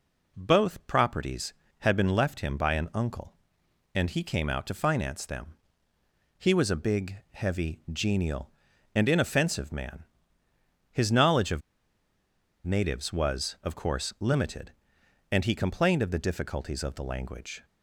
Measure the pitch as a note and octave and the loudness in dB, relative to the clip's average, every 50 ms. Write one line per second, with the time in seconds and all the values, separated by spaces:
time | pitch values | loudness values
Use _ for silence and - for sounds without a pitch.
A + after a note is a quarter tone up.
0 | _ _ _ _ _ _ _ G#2 F#2 G#2 E3 G3 A3 F3+ - - _ - - C3 | _ _ _ _ _ _ _ -14 2 4 6 6 6 2 -2 -10 _ 0 2 2
1 | B2 A#2 - F#2+ - C2+ B1+ A#1+ - - _ _ _ _ _ _ - A2 G2+ G2+ | 2 4 0 -6 -6 -6 -8 -8 -10 -10 _ _ _ _ _ _ 2 2 4 4
2 | G2 F#2+ F#2+ G#2 C3 D3 - - - C#2+ C#2 C#2 D2+ D2+ D#2 D#2 D#2+ E2+ - G#2+ | 4 4 4 4 2 0 -2 -4 -4 -4 -2 0 2 2 2 2 -2 -2 -2 -2
3 | A#2+ A#2+ - - - - _ _ _ _ _ _ _ _ _ _ _ _ _ F#2+ | -2 -2 -4 -8 -14 -14 _ _ _ _ _ _ _ _ _ _ _ _ _ 0
4 | F2 E2+ - E3+ E3+ - - F2 D#2 D2 C2 C2 - - G2 - - D3+ D#3 B2+ | 0 0 0 -4 -4 -2 -2 -2 0 0 -2 -4 -4 -6 -6 -2 -2 0 0 0
5 | D#2 C2+ C2+ - - - D2 B1 A#1 D#2 - _ _ _ _ _ _ _ _ _ | -2 -4 -6 -8 -10 -8 -8 -10 -10 -14 -18 _ _ _ _ _ _ _ _ _
6 | _ _ _ _ _ _ _ _ - F3+ F#3+ F3+ C#3 G2 F#2 D#2 - A2 G#2+ G#2 | _ _ _ _ _ _ _ _ 2 4 4 4 4 2 0 0 0 0 0 0
7 | F#2+ F#2 G2 G2+ _ _ - - - G2 F2 F2+ E2 D#2+ F#2 - _ - D#2+ - | -2 -4 -10 -14 _ _ -10 -2 -2 -2 0 0 -2 -4 -4 -8 _ -8 -6 -2
8 | - G#2+ G2+ F#2+ F2 D#2+ D2 C2 C2 - _ _ _ _ _ _ _ _ _ G#2+ | 0 2 2 2 2 0 -2 -4 -8 -12 _ _ _ _ _ _ _ _ _ 2
9 | G#2+ B2 D#3+ F3 C#3 - - C#3 D#3 E3+ - - C#2+ - - D2 C2 B1+ - D2+ | 4 4 4 2 2 2 2 2 2 2 -2 -4 -6 -6 -6 -8 -8 -8 -10 -14
10 | D#2 _ _ _ _ _ _ _ _ _ _ _ _ _ _ _ _ _ _ - | -18 _ _ _ _ _ _ _ _ _ _ _ _ _ _ _ _ _ _ -2
11 | A#2 G#2 A#2 B2 C#3 E3 E3 C3 G2 - F2 D2 - _ _ _ _ _ _ _ | 0 4 4 6 6 6 4 4 2 2 -2 -4 -6 _ _ _ _ _ _ _
12 | _ _ _ _ _ _ _ _ _ _ _ _ - F2 G2 G2+ G2+ D#2+ C2 B1+ | _ _ _ _ _ _ _ _ _ _ _ _ -4 -2 0 2 2 0 -2 -4
13 | - - - E2 D#2 C#2+ C2 C2 - - - _ - F#2 E2 - - E2 C#2 C2+ | -6 -6 -2 0 0 0 0 -2 -6 -8 -8 _ -8 -8 -8 -4 -2 -2 -2 -2
14 | - - - _ G2+ A2+ D3 C#3+ G2 D2 - - - - - _ _ _ _ _ | -4 -8 -8 _ 0 0 2 2 0 -2 -6 -12 -14 -16 -20 _ _ _ _ _
15 | _ _ _ _ _ _ G2+ G2 - A2+ G2+ - G2 F#2+ - - E3 F#3 F#3 D3+ | _ _ _ _ _ _ 2 2 4 2 0 2 0 -2 2 2 2 4 4 2
16 | A2 F2+ F2 D#2+ - F#2 F2 - D#2+ - - D2 C#2 - D2 C2+ D2+ C#2 C2+ - | 2 0 0 0 0 -2 -2 -2 -6 -4 -4 -6 -4 -6 -6 -4 -4 -6 -6 -6
17 | C2+ C2 B1+ B1+ C2 B1+ B1+ A#1 - - - - - _ _ _ | -6 -6 -4 -6 -6 -8 -10 -12 -12 -14 -16 -16 -18 _ _ _